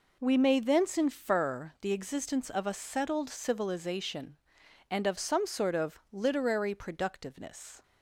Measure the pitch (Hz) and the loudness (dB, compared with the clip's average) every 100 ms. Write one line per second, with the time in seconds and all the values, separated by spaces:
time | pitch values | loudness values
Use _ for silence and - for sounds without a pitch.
0 | _ _ 254 262 269 269 226 302 370 - | _ _ 4 6 6 6 6 4 4 2
1 | 302 - - 185 143 127 156 _ 202 196 | 2 0 0 2 2 -2 -10 _ -2 -2
2 | 190 277 - 269 - 190 196 196 - 269 | -2 -4 -2 -2 -2 -2 -2 -6 -6 -4
3 | 277 302 269 - - 220 202 180 170 185 | 0 -2 -4 -6 -2 -2 -2 -2 -4 -4
4 | - 151 135 - _ _ - - _ 202 | -6 -8 -12 -18 _ _ -20 -20 _ -2
5 | 202 185 - 320 415 - 196 170 156 - | 0 -2 0 0 0 0 0 2 -2 -4
6 | _ 196 247 285 247 220 208 202 - 165 | _ -2 0 2 2 2 0 -4 -10 -4
7 | 185 - 135 - - - - - _ _ | -4 -4 -14 -12 -16 -14 -18 -20 _ _